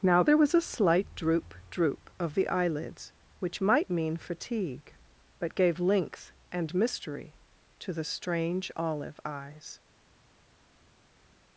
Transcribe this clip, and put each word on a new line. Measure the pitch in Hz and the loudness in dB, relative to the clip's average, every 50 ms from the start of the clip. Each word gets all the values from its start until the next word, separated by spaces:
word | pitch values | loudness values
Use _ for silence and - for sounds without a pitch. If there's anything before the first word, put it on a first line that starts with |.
| - | 4
Now | 185 175 180 180 | 6 4 6 6
there | 294 302 | 6 6
was | 302 302 285 - | 6 6 6 4
a | 339 | 2
slight | - - - - 214 170 165 180 208 - - | 2 0 -2 2 4 4 4 4 2 -2 -8
droop | - 170 160 160 165 - - - - - - | -4 0 2 2 0 0 -6 -18 -20 -18 -10
droop | - - 170 147 - - - - - _ | -2 0 0 0 0 -4 -12 -20 -6 _
of | 175 160 151 | -6 -2 0
the | 196 - | 0 0
eyelids | - - 180 180 175 156 147 165 - - - - - _ _ _ _ - | 0 0 0 0 0 0 -2 -6 -8 -10 -14 -18 -18 _ _ _ _ -10
which | - 190 175 - - | -6 -6 -6 -2 0
might | 190 196 226 285 370 | 2 4 4 4 2
mean | - 180 170 160 160 160 | 0 0 0 0 0 -2
fatigue, | 165 - - - - - - 240 220 196 147 127 139 - - - - - - _ _ _ _ _ | -4 -4 -8 -8 -8 -6 -4 -2 -2 -2 -4 -6 -8 -14 -20 -20 -20 -20 -20 _ _ _ _ _
but | _ 175 156 - | _ -6 -4 2
gave | - 185 175 165 165 | 4 4 4 4 2
length | 175 185 202 202 165 - - - - - - _ _ _ | 2 4 4 2 2 -2 -8 -14 -18 -20 -20 _ _ _
and | - 180 170 151 170 | -4 -4 -4 -2 0
mystery | 180 214 254 - - - 156 143 131 - 147 - - - _ _ _ _ _ _ _ | 0 0 0 0 -6 -8 -10 -10 -10 -12 -14 -18 -20 -20 _ _ _ _ _ _ _
to | - - 160 | -8 -6 -6
the | 160 151 | -4 -4
strange | - - - - 180 175 165 165 165 175 185 185 - - | -6 -8 -8 -4 -2 0 0 0 0 -2 -2 -4 -6 -6
olive | - 170 165 156 147 143 147 151 - _ | -4 -2 -2 -2 -4 -6 -8 -10 -10 _
eyes. | 151 147 143 139 143 151 151 - - - - _ _ _ _ _ _ _ _ _ _ _ _ _ _ _ _ _ _ _ _ _ _ _ _ _ _ _ _ _ _ _ _ _ _ _ | -10 -10 -8 -12 -14 -16 -18 -18 -18 -20 -20 _ _ _ _ _ _ _ _ _ _ _ _ _ _ _ _ _ _ _ _ _ _ _ _ _ _ _ _ _ _ _ _ _ _ _